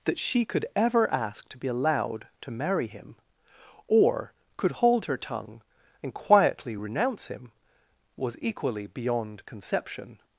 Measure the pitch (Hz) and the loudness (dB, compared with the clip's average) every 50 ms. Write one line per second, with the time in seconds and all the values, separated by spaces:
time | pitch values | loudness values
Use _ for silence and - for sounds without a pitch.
0 | _ - - - - - - 240 233 - - 156 - - _ 196 220 233 226 233 | _ -2 -2 -2 -4 0 2 0 0 2 0 -2 -2 0 _ 2 2 4 4 4
1 | 220 - - 131 117 104 104 - - _ - 123 131 127 120 123 135 156 151 123 | 4 4 2 0 -2 -4 -6 -10 -16 _ -14 -6 -4 -4 -2 0 2 2 2 2
2 | 110 117 113 110 - - _ _ - - 117 113 135 175 196 170 123 104 107 104 | 0 -2 -4 -8 -10 -16 _ _ -12 -10 -6 -4 -2 -2 0 0 -2 -4 -8 -14
3 | - - 107 _ _ _ _ _ _ _ - - - - - - _ - 220 226 | -16 -16 -20 _ _ _ _ _ _ _ -20 -20 -20 -20 -20 -20 _ 4 6 6
4 | 185 120 - 113 110 - _ _ _ _ _ - - - 139 - 240 240 240 233 | 6 6 4 0 -6 -8 _ _ _ _ _ -2 -2 -2 2 4 4 4 4 4
5 | - - 135 - - - 127 110 104 113 110 117 _ _ _ _ _ _ _ _ | 0 -2 -4 -4 -4 -6 -6 -6 -6 -8 -14 -18 _ _ _ _ _ _ _ _
6 | - 135 - - - - 202 202 180 143 - - - 123 110 101 104 101 113 147 | -10 -10 -8 -10 6 8 8 8 8 6 2 -2 -8 -8 -6 -6 -6 -4 -2 -2
7 | 220 269 233 - - - - - 123 113 _ _ _ _ _ _ _ _ _ _ | -2 -2 -2 -6 -10 -12 -10 -12 -12 -16 _ _ _ _ _ _ _ _ _ _
8 | _ _ _ - 131 120 117 - - 233 208 - - 131 110 104 104 98 _ 135 | _ _ _ -4 -4 -4 -4 -4 -6 -6 -4 -2 -4 -2 -2 -4 -8 -8 _ -4
9 | 117 120 120 120 110 107 107 101 - - 120 104 - - - 185 - - - - | -2 -2 -2 -2 -4 -6 -10 -14 -16 -14 -14 -12 -6 -4 -4 -4 -4 -6 -12 -12
10 | - 123 110 - _ _ _ | -14 -14 -18 -20 _ _ _